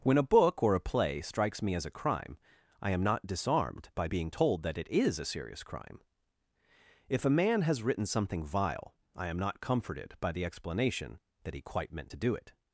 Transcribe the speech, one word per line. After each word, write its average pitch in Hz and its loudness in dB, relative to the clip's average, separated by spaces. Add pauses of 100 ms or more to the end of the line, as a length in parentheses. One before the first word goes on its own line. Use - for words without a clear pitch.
When 131 6
a 143 6
book 175 6
or 107 6
a 92 6
play 76 0
strikes - -2
me 95 2
as 82 -2
a 76 -8
crime, - -4 (420)
I 101 -2
am 92 2
not 104 0
disarmed 101 -2
by 87 -2
being 82 -2
told 104 0
that 80 -4
it 82 -6
is 123 2
a 76 -6
serious 58 -10
crime. - -12 (1080)
If 131 0
a 135 4
man 196 4
has 147 2
written 107 0
something 98 -2
vile, 87 -2 (220)
I 90 -6
am 85 -4
not 98 -4
comforted 107 -4
by 87 -2
the 87 -2
explanation 85 -4 (260)
that 71 -8
he 69 -10
quite - -6
meant 78 -10
to - -14
do 113 0
it. - -12 (180)